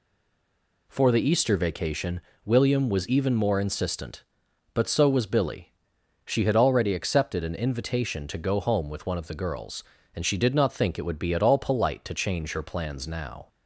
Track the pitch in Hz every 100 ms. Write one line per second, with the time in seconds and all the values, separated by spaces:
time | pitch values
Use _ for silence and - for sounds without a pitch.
0 | _ _ _ _ _ _ _ _ _ -
1 | 131 117 123 170 - 95 85 - 82 76
2 | 87 87 _ _ 101 120 139 139 131 98
3 | 90 131 135 117 104 98 101 - 90 -
4 | 64 - _ _ _ _ _ - 110 -
5 | 147 135 104 113 82 50 - _ _ _
6 | _ _ - - 104 107 131 127 107 87
7 | - 143 135 92 82 82 123 120 - 123
8 | 120 - 71 85 95 101 117 107 73 73
9 | - 90 80 78 90 67 52 - - _
10 | _ - 87 95 123 143 139 - 104 -
11 | 82 78 85 82 107 135 - 127 85 -
12 | - 98 - 87 80 - 78 87 78 69
13 | 73 82 69 - - _